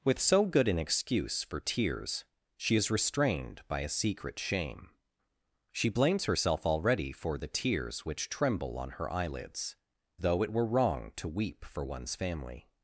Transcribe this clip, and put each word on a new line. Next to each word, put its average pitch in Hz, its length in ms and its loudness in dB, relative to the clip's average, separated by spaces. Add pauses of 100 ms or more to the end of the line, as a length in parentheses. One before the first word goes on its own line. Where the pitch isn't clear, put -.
With 131 160 4
so 202 260 6
good 151 220 4
an 87 120 4
excuse - 640 -2
for - 160 -6
tears, 82 640 -2 (320)
she - 180 2
is 110 180 4
restrained 95 760 0
by 71 140 -2
a 73 80 -4
secret - 500 -2
shame; 78 520 -4 (840)
she - 160 0
blames 156 340 4
herself 85 420 2
already 80 460 2
for 76 260 -4
the 73 140 -6
tears 71 540 -2
which - 240 -4
tremble 71 480 -2
on 65 140 -6
her - 200 -6
eyelids, 80 640 -6 (420)
though 90 240 4
it - 80 0
were 117 160 2
wrong 101 480 2
to - 140 -6
weep 92 360 -4
for - 200 -6
one's 65 320 -8
family. 73 520 -6 (160)